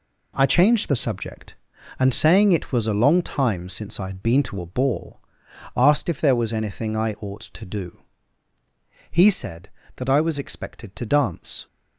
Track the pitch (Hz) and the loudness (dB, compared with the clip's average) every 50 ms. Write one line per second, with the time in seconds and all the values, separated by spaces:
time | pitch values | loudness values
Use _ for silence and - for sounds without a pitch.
0 | _ _ _ _ _ _ _ - 135 135 - - 185 220 240 214 - - 143 - | _ _ _ _ _ _ _ 0 2 2 4 4 6 6 4 2 2 0 0 0
1 | - 120 104 - - - - - - - - _ _ _ _ _ - - - - | 0 -2 -4 -4 -8 -12 -12 -14 -18 -20 -20 _ _ _ _ _ -20 -20 -2 0
2 | 131 131 - - - 156 175 202 208 202 185 - - - - 120 101 110 104 101 | 2 2 2 4 4 4 4 6 4 4 2 0 0 -2 -2 0 0 0 0 2
3 | 113 139 170 180 175 - - - 135 120 101 87 87 90 - - 107 95 - - | 4 4 4 2 0 -2 -2 0 0 0 0 -2 -4 -6 -6 -6 -4 -6 -6 -6
4 | 98 92 92 92 - 113 123 143 - - 101 95 87 87 _ 127 135 139 101 82 | -6 -8 -8 -4 0 2 2 2 2 0 -4 -4 -8 -4 _ -2 0 0 -2 -4
5 | - - - - _ _ _ _ _ _ - - - - - 117 123 143 151 - | -6 -12 -18 -20 _ _ _ _ _ _ -20 -20 -20 -8 0 4 4 4 4 2
6 | - - 160 - - 143 127 120 117 110 113 110 107 104 - - 139 110 107 110 | 0 -4 -4 0 2 2 2 2 2 0 0 -2 -2 -4 -4 -4 -4 -4 -2 -2
7 | 110 113 104 - - 101 98 101 - - _ - 104 92 107 104 92 87 - - | -2 -2 -4 -6 -8 -8 -8 -8 -12 -14 _ -12 -10 -6 -6 -6 -6 -6 -10 -18
8 | _ _ _ _ _ _ _ _ _ _ _ _ _ _ _ _ _ _ _ _ | _ _ _ _ _ _ _ _ _ _ _ _ _ _ _ _ _ _ _ _
9 | _ _ - 160 185 214 - - - 95 82 85 - - - - _ - - - | _ _ 2 4 4 4 4 0 -4 -6 -10 -12 -16 -18 -20 -20 _ -20 -12 -8
10 | 127 131 135 147 160 165 147 143 - - - - - - - - - 98 _ - | -2 0 0 0 0 0 -2 -4 -4 -4 -6 -6 -6 -10 -10 -12 -14 -14 _ -10
11 | 123 107 143 147 135 101 80 - - - - - - _ _ _ _ _ _ | -4 0 2 2 2 0 -4 -8 -10 -8 -8 -8 -10 _ _ _ _ _ _